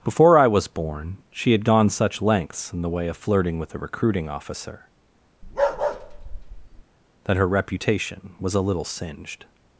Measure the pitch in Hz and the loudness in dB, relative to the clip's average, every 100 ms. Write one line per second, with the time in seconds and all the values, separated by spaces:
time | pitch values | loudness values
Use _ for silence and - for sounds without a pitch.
0 | - - 160 160 131 101 - 87 80 76 | -2 6 8 8 8 4 0 -6 -4 -6
1 | 80 95 _ - 127 110 110 110 104 - | -8 -12 _ -2 2 4 6 6 4 2
2 | 104 - 101 104 80 - - 87 85 87 | -2 0 0 0 -2 -10 -10 -6 -4 -2
3 | 85 82 - 101 87 82 78 - 76 - | -4 -4 0 0 0 -4 -8 -10 -10 -2
4 | 117 95 78 71 - - - - _ _ | 0 0 -4 -10 -10 -12 -12 -16 _ _
5 | _ _ _ _ - - 571 - - - | _ _ _ _ -12 -2 -2 0 -6 -6
6 | - - - - - - - - _ _ | -16 -16 -12 -12 -12 -18 -18 -20 _ _
7 | _ _ - 92 92 98 - 92 - 104 | _ _ -2 0 2 0 -2 -4 -2 -2
8 | - 92 95 87 95 101 95 87 80 - | -4 -12 -18 -8 -2 0 0 -2 -6 -10
9 | 82 73 - - - _ _ | -12 -12 -16 -18 -20 _ _